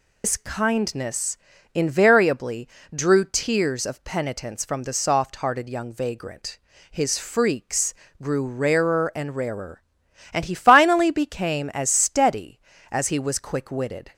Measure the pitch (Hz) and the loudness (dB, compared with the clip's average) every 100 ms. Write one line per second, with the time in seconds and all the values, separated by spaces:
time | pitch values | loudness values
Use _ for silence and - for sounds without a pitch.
0 | _ _ - - - 196 220 226 208 139 | _ _ -6 -6 -8 -2 0 0 -2 -4
1 | 123 - - - _ _ _ 165 165 139 | -6 -4 -6 -8 _ _ _ -2 0 4
2 | 214 233 175 131 123 117 120 - - 147 | 6 8 6 0 -6 -10 -12 -20 -14 -4
3 | 165 190 190 - - 220 165 123 - 131 | 4 4 4 -4 0 0 0 -2 -6 -8
4 | - 180 143 123 120 107 - 135 131 131 | -6 -4 -4 -6 -10 -10 -6 -6 -4 -4
5 | - 139 131 - 135 123 123 123 120 117 | 0 0 0 -4 -4 -4 -6 -8 -10 -6
6 | 127 117 92 87 - - _ - _ - | -6 -6 -12 -14 -14 -16 _ -20 _ -4
7 | 139 - - 233 233 131 _ - - - | -2 -2 -4 0 0 0 _ -4 -4 -8
8 | - _ 131 143 131 123 143 160 165 165 | -20 _ -4 -2 -2 -2 2 4 2 2
9 | 165 151 143 135 123 101 90 82 _ _ | 0 -4 -6 -4 -6 -6 -10 -14 _ _
10 | _ _ - 170 175 180 - 269 330 339 | _ _ -8 -6 -6 2 8 8 8 4
11 | 339 302 294 - 175 147 143 - 135 - | 2 0 -4 -4 -4 -2 -4 -4 -2 0
12 | - - 269 107 71 _ _ _ _ 123 | 0 2 2 2 -14 _ _ _ _ -4
13 | 143 147 135 135 - 139 - 131 127 92 | -2 -2 -2 -6 -6 -8 -6 -6 -6 -8
14 | - | -14